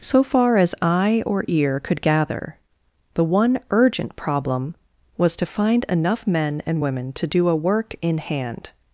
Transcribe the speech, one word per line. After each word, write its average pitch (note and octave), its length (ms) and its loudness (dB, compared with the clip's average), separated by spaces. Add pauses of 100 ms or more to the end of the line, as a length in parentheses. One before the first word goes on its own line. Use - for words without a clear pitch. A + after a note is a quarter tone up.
So C4+ 220 2
far B3 340 2
as F3+ 240 4
eye F#3+ 460 2
or G3+ 200 -2
ear C#3+ 320 0
could D3 220 -4
gather, - 560 -2 (560)
the E3 100 0
one G#3+ 360 2 (100)
urgent A3+ 460 2
problem C#3 600 -2 (400)
was F3 200 2
to - 100 -2
find A3 420 0
enough F3 380 0
men D#3 400 0
and D#3+ 160 -2
women C3 340 -4
to - 140 -4
do F3 220 2
a E3 60 2
work F#3+ 460 -2
in E3 160 0
hand. C3 540 -6 (220)